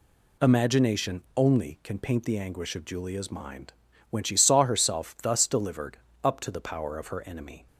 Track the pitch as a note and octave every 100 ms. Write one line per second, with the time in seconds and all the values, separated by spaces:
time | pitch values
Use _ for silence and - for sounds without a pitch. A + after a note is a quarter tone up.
0 | _ _ _ _ B2 A#2+ A#2+ C3 B2 G#2
1 | - F2+ _ - C3+ C3 D2 C#2+ - G2
2 | - A#2+ A#2 G#2+ F#2+ F#2 E2 F#2 D#2+ F2+
3 | F#2 G2 F#2+ E2 C#2+ C2+ C2 _ _ _
4 | _ A2+ - G2 - C#3 B2+ G#2+ - E2
5 | D#2+ - A2+ A#2 - B2 G2 D#2 D2 -
6 | _ _ C3+ - - E2+ - E2 D2+ D#2
7 | - F#2 F#2 E2+ C#2+ - _